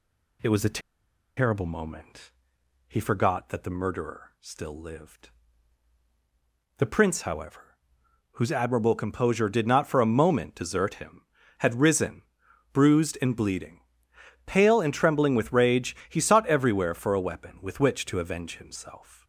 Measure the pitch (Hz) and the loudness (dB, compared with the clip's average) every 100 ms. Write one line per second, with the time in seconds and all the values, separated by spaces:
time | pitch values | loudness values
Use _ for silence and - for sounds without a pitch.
0 | _ _ _ _ 117 104 107 - - _ | _ _ _ _ 0 2 0 -4 -14 _
1 | _ _ _ - 123 101 87 82 80 76 | _ _ _ -2 -2 -2 -4 -6 -10 -14
2 | - - - _ _ _ _ _ _ 110 | -20 -20 -20 _ _ _ _ _ _ -6
3 | - 98 104 92 _ 92 - 90 95 90 | -4 0 0 0 _ -10 -8 -6 -6 -6
4 | 76 - - _ - - 80 76 82 78 | -10 -14 -20 _ -20 -14 -12 -12 -14 -16
5 | 78 _ - _ _ _ _ _ _ _ | -18 _ -20 _ _ _ _ _ _ _
6 | _ _ _ _ _ _ _ _ 135 - | _ _ _ _ _ _ _ _ -2 2
7 | 208 - - 78 78 - - _ _ _ | 2 0 -6 -8 -10 -20 -20 _ _ _
8 | _ _ _ - 120 139 120 123 113 107 | _ _ _ -6 -4 -2 -2 2 2 0
9 | 110 - 123 113 107 117 110 131 139 135 | -4 -2 -2 0 0 0 2 2 2 2
10 | 110 117 170 135 76 - 87 92 101 - | 4 4 2 2 -6 -10 -6 -2 -2 -6
11 | 78 - _ _ _ _ 131 117 156 147 | -18 -18 _ _ _ _ -2 2 2 2
12 | 113 85 _ _ _ _ _ 139 147 151 | -2 -6 _ _ _ _ _ 4 6 6
13 | 151 - 127 113 104 92 76 - _ _ | 2 -2 -4 0 -2 -2 -8 -20 _ _
14 | _ _ - _ - 190 208 226 156 139 | _ _ -20 _ -2 2 4 4 0 2
15 | 170 147 147 123 104 123 123 123 123 - | 2 4 2 2 2 2 4 2 -2 -14
16 | - 165 - 220 220 151 127 98 87 85 | -6 -4 4 2 4 2 2 2 -2 -2
17 | 107 98 90 85 - - 95 - 139 - | -2 -2 -2 -8 -16 -12 -12 0 0 0
18 | - 92 85 85 85 - 80 - - - | -6 -6 -4 -8 -8 -16 -18 -18 -16 -20
19 | - - | -20 -20